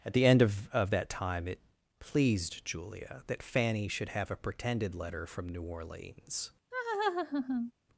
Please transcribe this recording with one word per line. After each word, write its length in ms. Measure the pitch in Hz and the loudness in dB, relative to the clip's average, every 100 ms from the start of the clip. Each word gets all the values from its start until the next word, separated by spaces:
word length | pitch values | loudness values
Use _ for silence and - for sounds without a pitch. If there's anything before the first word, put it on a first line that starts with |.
At 100 | - | 2
the 120 | 127 | 6
end 160 | 127 127 | 10 10
of 260 | 117 101 113 | 8 4 -2
of 160 | 123 98 | 0 2
that 200 | 98 - | 0 0
time 380 | - 92 87 87 | -4 -2 -2 -4
it 120 | - _ _ _ _ | -8 _ _ _ _
pleased 640 | - 151 135 101 85 - | -2 4 4 4 0 -8
Julia 600 | - 80 87 98 - 131 - | -10 -10 -10 -12 -12 -14 -8
that 160 | 117 | -8
Fanny 460 | - 131 117 110 101 | -2 0 2 0 -2
should 200 | - - | -4 -4
have 220 | 104 95 | -4 -4
a 60 | 101 | -6
pretended 580 | 101 - 120 117 104 | -6 -6 -4 -2 -2
letter 300 | 87 85 85 | -4 -8 -8
from 240 | 82 - 87 | -8 -8 -8
New 140 | 87 | -8
Orleans. 880 | 82 85 82 82 90 - - - - _ _ 508 466 403 427 349 330 285 262 254 240 _ _ | -8 -8 -10 -12 -14 -16 -12 -10 -10 _ _ -8 -4 -2 0 -2 -4 -4 -2 -4 -4 _ _